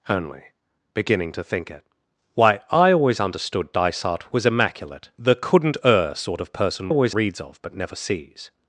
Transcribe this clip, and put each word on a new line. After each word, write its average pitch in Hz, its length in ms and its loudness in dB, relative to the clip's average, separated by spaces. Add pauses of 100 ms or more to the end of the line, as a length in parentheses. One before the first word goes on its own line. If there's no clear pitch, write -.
"Only, 78 340 -4 (500)
beginning 95 400 0
to 90 100 -8
think 90 260 -6
it? 73 140 -18 (500)
Why, 107 280 4 (100)
I 180 220 6
always 143 260 2
understood 90 540 -4
Dysart 90 600 -2
was 113 120 -2
immaculate 110 640 -2 (100)
the 120 160 4
'couldn't 156 480 2
err' 90 320 4
sort - 260 -6
of 87 120 -10
person 95 380 -2
always 131 260 0
reads 104 280 -2
of 69 200 -16
but - 140 -14
never 90 220 -8
sees. - 540 -8 (180)